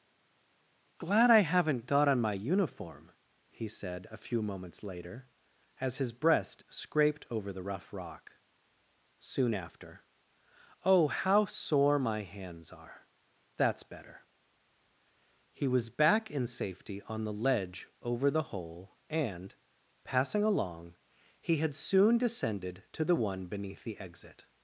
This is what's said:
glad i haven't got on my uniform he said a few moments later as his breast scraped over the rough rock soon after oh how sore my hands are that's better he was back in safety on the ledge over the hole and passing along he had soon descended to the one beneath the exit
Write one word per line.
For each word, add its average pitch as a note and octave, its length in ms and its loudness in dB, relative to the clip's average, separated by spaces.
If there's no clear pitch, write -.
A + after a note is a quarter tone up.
glad G#3+ 320 4
i A3+ 80 8
haven't D3+ 480 2
got C#3+ 200 4
on C3 140 4
my G#2+ 120 2
uniform G2 760 -2
he - 180 -6
said F#2 440 -6
a G#2 60 -10
few A2+ 260 -2
moments F#2 400 -6
later F#2+ 440 -10
as C3 180 -2
his B2 160 -2
breast C#3 560 0
scraped - 600 0
over G2+ 200 -2
the F#2 120 -8
rough F#2+ 320 -6
rock F2 400 -10
soon B2 360 0
after F2 500 -10
oh F#3 240 6
how G3 380 2
sore C#3+ 520 2
my A2 260 0
hands F2+ 500 -10
are D#2+ 340 -18
that's A#2+ 280 0
better - 400 -14
he C#3+ 140 -2
was B2+ 220 2
back G3 400 2
in C3+ 160 -2
safety G2 580 -6
on A2 200 -4
the G#2+ 100 -2
ledge G#2 540 0
over B2 280 0
the D3 200 0
hole F2 480 -8
and G#2 460 -4
passing C#3 400 0
along F2+ 540 -2
he E3 180 0
had D3+ 180 -2
soon G#3 420 4
descended G#2 680 -2
to D#3+ 120 -2
the E3+ 100 4
one G2 320 0
beneath G2 380 -6
the G2+ 160 -6
exit F2 460 -14